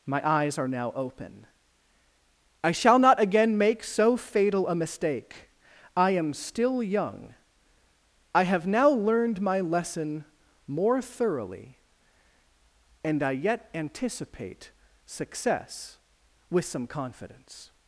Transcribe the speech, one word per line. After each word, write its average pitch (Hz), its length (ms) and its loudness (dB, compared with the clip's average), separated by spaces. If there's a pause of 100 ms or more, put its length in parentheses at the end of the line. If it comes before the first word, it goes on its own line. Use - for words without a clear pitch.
My 139 220 -2
eyes 147 300 2
are 135 100 -2
now 123 280 -4
open. 110 520 -10 (1160)
I 165 80 2
shall 240 280 6
not 262 200 8
again 214 380 4
make 214 260 2
so 226 340 2
fatal 196 500 0
a 175 80 0
mistake. 160 760 -4 (460)
I 185 160 4
am 160 220 0
still 247 500 -2
young. 196 520 -4 (1000)
I 180 100 4
have 180 240 0
now 233 220 4
learned 226 520 2
my 190 200 0
lesson 160 640 -4 (420)
more 208 340 0
thoroughly, 120 760 -6 (1200)
and 156 200 0
I 139 80 0
yet 170 420 -2
anticipate - 1000 -8 (340)
success - 920 -6 (520)
with 175 160 0
some 127 200 -8
confidence. - 840 -12 (180)